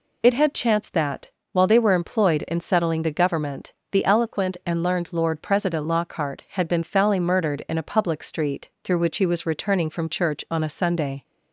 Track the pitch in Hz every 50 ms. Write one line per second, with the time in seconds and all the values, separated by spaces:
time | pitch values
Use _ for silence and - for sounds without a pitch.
0 | _ _ _ _ - 240 233 247 302 294 - - - 233 214 214 - - - 170
1 | 151 143 139 - - - _ _ _ _ _ 185 185 180 214 240 226 214 185 175
2 | 170 - - 226 214 180 160 151 - - 170 170 - - 196 175 170 165 165 160
3 | 160 160 151 - 175 185 180 160 151 143 139 135 - - _ _ _ _ - 196
4 | - - 202 233 233 226 - - 190 185 185 - _ - 170 170 165 180 180 180
5 | 175 - - 165 165 160 160 156 - - 196 202 - 190 170 156 151 156 165 165
6 | 170 _ - - 151 139 143 - _ _ - - 175 160 175 170 165 - - 196
7 | 202 214 202 185 175 175 180 185 165 151 143 139 - - 160 160 156 - - 220
8 | 202 180 160 - - - - - 156 143 139 - - _ _ _ _ - 180 170
9 | 170 165 - - 196 170 175 165 - 170 156 - - - 196 185 165 156 - -
10 | 160 165 - - 185 156 151 - - _ 165 160 156 151 - - 190 170 175 160
11 | 151 139 139 135 _ _ _ _ _ _